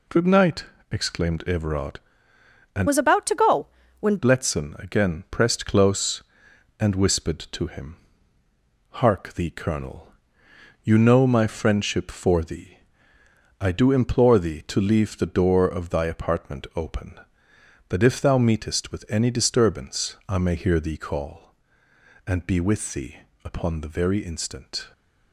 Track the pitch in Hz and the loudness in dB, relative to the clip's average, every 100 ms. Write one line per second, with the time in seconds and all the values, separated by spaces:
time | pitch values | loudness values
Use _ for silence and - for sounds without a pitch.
0 | _ 170 175 190 180 - - _ _ 101 | _ 0 4 4 4 0 -14 _ _ -6
1 | - - 85 82 - 87 80 73 69 - | -6 -2 -2 -2 -2 -4 -2 -4 -6 -12
2 | _ _ _ _ _ _ _ 202 196 285 | _ _ _ _ _ _ _ -2 2 2
3 | 285 392 - 403 440 147 - _ _ _ | 2 0 0 2 2 2 -2 _ _ _
4 | 208 202 120 131 - 82 73 - 95 107 | -2 0 2 2 0 -4 -6 -12 -4 0
5 | 98 82 - - 117 - - 104 98 98 | 0 -2 -8 0 0 0 0 4 4 2
6 | - - _ _ _ _ _ _ 107 95 | -6 -8 _ _ _ _ _ _ -2 2
7 | 95 - - 78 - - 85 - 71 - | 0 0 -4 -6 -10 -10 -10 -10 -14 -16
8 | _ _ _ _ _ _ _ _ _ - | _ _ _ _ _ _ _ _ _ 2
9 | 120 98 - - 85 - - 76 65 - | 2 2 -6 -6 -6 -4 -6 -6 -8 -14
10 | - _ _ _ _ - - _ - 110 | -20 _ _ _ _ -20 -20 _ 2 4
11 | 113 127 131 120 107 - 110 104 - - | 6 6 4 2 0 0 0 0 0 -4
12 | - - 95 87 80 - 95 _ _ _ | -6 -4 0 0 0 -12 -18 _ _ _
13 | _ _ _ _ _ _ 98 90 127 135 | _ _ _ _ _ _ -4 2 2 2
14 | 117 - 123 113 85 78 - - 98 110 | 2 4 6 6 2 -8 -4 -2 2 2
15 | 104 - 87 - 92 92 92 90 87 82 | 2 -4 -2 2 2 4 2 -2 -4 -4
16 | 82 82 - 85 - 69 - - 78 - | -4 -6 -4 -4 -4 -14 -10 -8 -8 -10
17 | - - - _ _ _ _ _ _ 95 | -12 -20 -20 _ _ _ _ _ _ 2
18 | 127 - 143 131 117 107 - - - 87 | 2 4 2 4 2 2 -2 -8 -8 -14
19 | - 107 123 120 - 127 110 69 65 - | -4 -2 0 0 0 2 2 0 -10 -8
20 | - - - 92 90 85 95 82 78 78 | -10 -10 -4 -2 0 0 0 0 0 -8
21 | - 73 69 - _ _ _ _ _ _ | -6 -6 -8 -16 _ _ _ _ _ _
22 | _ _ - 90 - 90 90 107 - - | _ _ -4 -4 0 0 0 -2 -4 -10
23 | 62 - _ _ - - 87 80 76 82 | -10 -16 _ _ -12 -6 -4 -4 -8 -2
24 | 90 104 90 80 - 65 - - - _ | -2 -2 -4 -10 -10 -12 -12 -12 -12 _
25 | _ _ _ | _ _ _